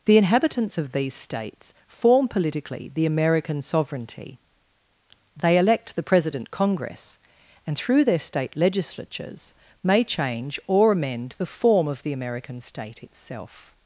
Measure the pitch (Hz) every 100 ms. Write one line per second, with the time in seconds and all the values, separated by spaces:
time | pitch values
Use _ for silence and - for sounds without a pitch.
0 | - 214 190 233 311 - 214 - 143 139
1 | 135 - - 117 110 _ - _ _ -
2 | 233 254 262 202 160 151 - 131 - 139
3 | 160 156 160 160 - 147 - 160 147 135
4 | 117 - - 127 _ _ _ _ _ _
5 | _ _ _ - 165 175 190 226 - -
6 | - 185 156 135 110 - 196 180 - -
7 | - - _ _ _ _ - 147 - 269
8 | 262 170 - 147 131 151 180 190 - -
9 | - - - - - _ _ _ 185 208
10 | 240 - 135 117 135 - - 190 220 190
11 | 139 120 127 - 180 - 233 202 151 135
12 | 151 135 123 120 - 123 - - 110 113
13 | - - - 123 92 - - _